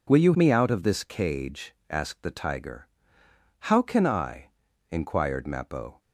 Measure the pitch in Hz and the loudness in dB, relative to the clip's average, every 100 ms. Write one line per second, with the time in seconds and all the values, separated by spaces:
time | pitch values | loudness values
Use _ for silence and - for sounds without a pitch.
0 | - 143 175 175 165 120 123 113 104 95 | 4 4 6 4 4 4 2 0 0 -2
1 | - - 90 69 67 71 - _ _ 78 | -6 -4 -4 -4 -8 -12 -18 _ _ -6
2 | 73 - 82 - 80 67 69 58 - _ | -6 -8 -10 -6 -6 -6 -10 -16 -20 _
3 | _ _ _ _ _ _ - 220 247 240 | _ _ _ _ _ _ 2 2 4 2
4 | 180 101 65 - _ _ _ _ _ 82 | 2 0 -4 -10 _ _ _ _ _ -6
5 | 78 87 73 67 67 67 65 67 58 _ | -2 -2 -2 -2 -6 -8 -8 -10 -10 _
6 | _ | _